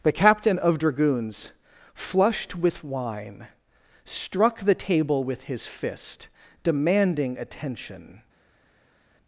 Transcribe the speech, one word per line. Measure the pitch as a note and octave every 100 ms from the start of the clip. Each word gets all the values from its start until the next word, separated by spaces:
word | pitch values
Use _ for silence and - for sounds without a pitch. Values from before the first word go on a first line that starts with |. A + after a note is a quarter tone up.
The | D#3
captain | - G3+ G#3+ A3 F3+
of | F3 D#3
dragoons, | D#3 C3 D3+ B2+ A2 G#2 - _ _ _ -
flushed | - - F#3 G#3 - -
with | F3 E3+ -
wine, | D3 C3+ B2 G#2+ G#2+ G#2+ A2 _ _ _ _ _
struck | - - - F#3+ A3+ A#3
the | G3+
table | G3+ - E3 D3 C#3
with | C3 B2
his | - B2 -
fist, | - A#2+ - - - - _ - _
demanding | E3+ D3 D#3 G3+ G3 D3 C3 B2+
attention. | A#2+ - D3 A#2 - F#2 - G2+ _ _ _ _ _ _ _ _ _ _